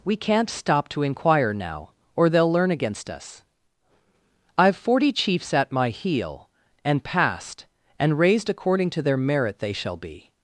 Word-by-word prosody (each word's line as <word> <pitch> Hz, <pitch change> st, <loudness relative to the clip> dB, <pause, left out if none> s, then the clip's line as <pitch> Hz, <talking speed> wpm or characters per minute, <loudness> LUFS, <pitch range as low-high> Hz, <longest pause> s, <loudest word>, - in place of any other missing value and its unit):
We 205 Hz, +3 st, -1 dB
can't 215 Hz, +2 st, 0 dB
stop 145 Hz, -3 st, -1 dB
to 145 Hz, -, -4 dB
inquire 140 Hz, -3 st, +2 dB
now, 85 Hz, -7 st, -9 dB, 0.2 s
or 170 Hz, 0 st, +4 dB
they'll 165 Hz, 0 st, +4 dB
learn 180 Hz, +2 st, +2 dB
against 135 Hz, -, -5 dB
us. -, -, -14 dB, 1.1 s
I've 190 Hz, +3 st, +6 dB
forty 260 Hz, +9 st, +2 dB
Chiefs 180 Hz, -9 st, -1 dB
at 140 Hz, -2 st, +1 dB
my 130 Hz, -2 st, 0 dB
heel, 110 Hz, -, -5 dB, 0.3 s
and 145 Hz, -2 st, 0 dB
passed -, -, -2 dB, 0.3 s
and 150 Hz, +1 st, +1 dB
raised 200 Hz, +5 st, +3 dB
according 185 Hz, -2 st, 0 dB
to 160 Hz, -2 st, -4 dB
their 140 Hz, -2 st, +1 dB
merit 130 Hz, -6 st, -1 dB
they 105 Hz, -1 st, -5 dB
shall 90 Hz, -1 st, -6 dB
be. 80 Hz, -2 st, -17 dB
155 Hz, 160 wpm, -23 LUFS, 130-185 Hz, 1.1 s, I've